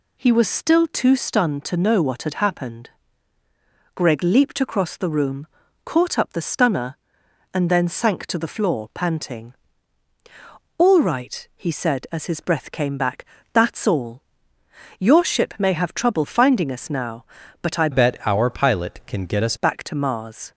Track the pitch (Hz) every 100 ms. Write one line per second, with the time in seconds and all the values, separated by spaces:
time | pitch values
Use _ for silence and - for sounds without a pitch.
0 | _ _ 247 233 226 - - 330 330 -
1 | 254 262 - 226 165 143 - 170 190 226
2 | 143 127 156 - 202 - 123 117 123 _
3 | _ _ _ _ _ _ _ _ _ -
4 | 175 156 175 220 277 - 262 208 180 -
5 | 180 151 139 135 147 _ _ _ - 339
6 | 349 - - 170 - - 247 165 123 -
7 | _ _ _ _ _ 185 175 175 175 -
8 | 233 185 - 165 151 - 202 123 107 -
9 | 175 160 - 117 117 - _ _ _ _
10 | _ _ _ - - - _ - 359 381
11 | 202 131 123 - - _ 175 - 170 135
12 | - 160 - 160 - 151 - - 143 139
13 | 127 - - - _ 226 226 - 233 151
14 | 117 120 _ _ _ _ _ - - -
15 | 190 320 339 - - - 190 160 175 -
16 | 247 180 143 - 269 240 143 127 - 139
17 | 120 113 _ - - _ 165 - 156 131
18 | 123 - 110 101 123 - 139 98 87 -
19 | - 101 90 104 113 - 165 - - 147
20 | 143 117 110 110 -